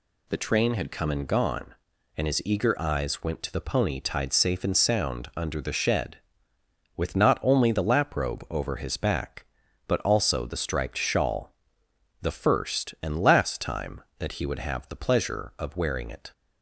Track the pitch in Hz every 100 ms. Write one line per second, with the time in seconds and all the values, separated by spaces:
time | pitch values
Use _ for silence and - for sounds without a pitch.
0 | _ _ _ - - 110 120 113 71 -
1 | 78 71 69 113 98 58 - - _ _
2 | _ - 78 76 - 104 120 - 80 73
3 | 71 - 82 80 - 85 - 131 95 67
4 | - 73 69 - 92 90 104 95 - 113
5 | 71 62 - - 82 76 71 - - 98
6 | - - _ _ _ _ _ _ _ -
7 | 90 95 110 - 123 135 117 101 92 131
8 | 143 - 64 57 - 78 71 67 69 -
9 | 104 80 - - _ _ _ _ - 87
10 | - 104 - 69 60 - - 73 64 -
11 | - 95 65 50 - _ _ _ _ _
12 | _ _ - - 156 76 - - - -
13 | 80 78 107 160 - - - 52 50 -
14 | _ _ - - 71 69 71 65 - -
15 | - 123 - 53 52 - 76 87 82 64
16 | 58 60 - _ _ _